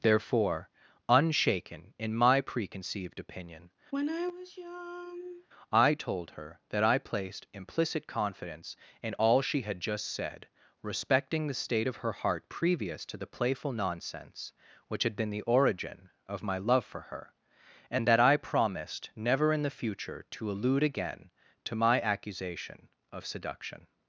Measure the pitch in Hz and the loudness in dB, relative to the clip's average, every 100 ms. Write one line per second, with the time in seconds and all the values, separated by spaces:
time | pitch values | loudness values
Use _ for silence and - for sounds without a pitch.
0 | 110 107 - 120 101 82 87 _ - _ | 8 6 4 2 2 0 -4 _ -20 _
1 | - 127 165 147 - 95 - 78 - - | 4 6 6 2 2 0 -4 -16 -16 -8
2 | 110 113 120 135 131 123 98 95 - 101 | -4 4 6 6 2 -4 -4 -6 -6 -6
3 | 92 - 85 - 87 82 87 _ _ 277 | -6 -8 -12 -12 -12 -14 -20 _ _ -4
4 | 294 330 359 349 370 - 349 349 349 349 | -2 -2 -4 -6 -14 -14 -12 -12 -10 -10
5 | 349 349 359 349 _ - - 110 135 151 | -10 -12 -12 -14 _ -20 0 4 4 2
6 | - 95 85 - 78 82 _ 107 110 131 | -4 -6 -6 -12 -14 -16 _ 2 2 2
7 | - 107 95 - - 101 95 - 165 - | 0 -4 -4 -10 -14 -14 -6 -2 0 -2
8 | - 117 104 98 90 80 - - - _ | -4 -2 -2 -2 -10 -10 -14 -16 -20 _
9 | 113 - 113 127 135 143 104 92 107 104 | -8 2 6 6 4 -2 -2 -4 -4 -4
10 | - - 82 - - _ _ _ 107 98 | -6 -4 -6 -6 -20 _ _ _ -6 -6
11 | - 135 - 160 151 131 - 113 123 - | 2 2 4 -2 -2 -4 0 2 2 -2
12 | 117 - 101 85 _ - 170 170 98 78 | -4 -2 -2 -2 _ 0 2 2 -2 -6
13 | - 92 95 - 127 131 143 117 95 87 | -8 -10 -10 -2 0 0 -2 0 0 -2
14 | - 76 76 - - _ - - _ 110 | -8 -10 -12 -14 -14 _ -20 -20 _ 0
15 | 117 107 107 104 120 123 135 92 76 - | 0 0 -2 -2 4 6 4 2 -8 -10
16 | 92 _ - 101 101 95 101 127 - 85 | -20 _ -8 -6 -2 -2 2 2 2 -12
17 | - 71 - _ _ _ - - - 117 | -10 -12 -12 _ _ _ -20 -20 -4 0
18 | 117 117 123 143 - 139 110 90 78 - | 4 6 6 4 2 0 0 -2 -8 -10
19 | - - 113 135 156 156 147 - 117 98 | -12 -4 0 2 2 2 -2 -2 -4 -4
20 | - 76 - - 107 101 120 135 151 123 | -8 -10 -12 -6 -4 0 2 2 2 0
21 | 85 73 82 _ _ _ - 113 113 127 | -4 -6 -16 _ _ _ -6 2 4 4
22 | 110 104 107 95 92 87 - - - _ | 2 -2 -4 -6 -6 -6 -10 -14 -20 _
23 | _ 95 - 95 85 - - 80 85 _ | _ -12 -8 -6 -8 -8 -12 -14 -20 _